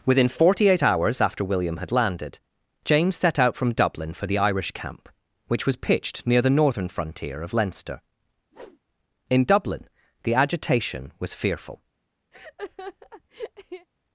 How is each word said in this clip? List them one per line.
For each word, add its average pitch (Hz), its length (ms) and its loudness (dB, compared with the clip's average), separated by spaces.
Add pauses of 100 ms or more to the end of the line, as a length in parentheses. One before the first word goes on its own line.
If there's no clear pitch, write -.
Within 127 240 4
forty 190 400 4
eight 185 140 4
hours 101 400 2
after 101 220 0
William 90 340 -2
had 87 140 -8
landed, 95 480 -2 (460)
James 165 300 2
set - 220 0
out 123 180 2
from 120 180 -2
Dublin 82 400 -2
for - 120 -8
the 98 140 -2
Irish 98 320 0
camp, - 360 -12 (400)
which - 200 -2
was 135 80 0
pitched - 500 -2
near 123 160 4
the 127 80 2
northern 135 380 2
frontier 80 560 -8
of 87 100 -8
Leinster, 95 480 -4 (1300)
In 127 140 4
Dublin 131 400 0 (400)
the 113 100 2
agitation 123 880 0
was - 140 -4
fearful. - 480 -6 (2250)